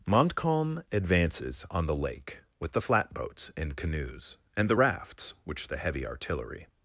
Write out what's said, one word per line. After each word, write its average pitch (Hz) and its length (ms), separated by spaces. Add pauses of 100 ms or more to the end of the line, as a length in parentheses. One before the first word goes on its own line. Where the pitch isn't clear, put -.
Montcalm 156 720 (100)
advances 87 760
on 85 160
the 76 100
lake 71 440 (180)
with 85 140
the - 80
flatboats - 800
and 76 180
canoes, 76 600 (180)
and 104 140
the 113 60
rafts - 640 (100)
which - 220
the 71 100
heavy 69 280
artillery. 60 640 (160)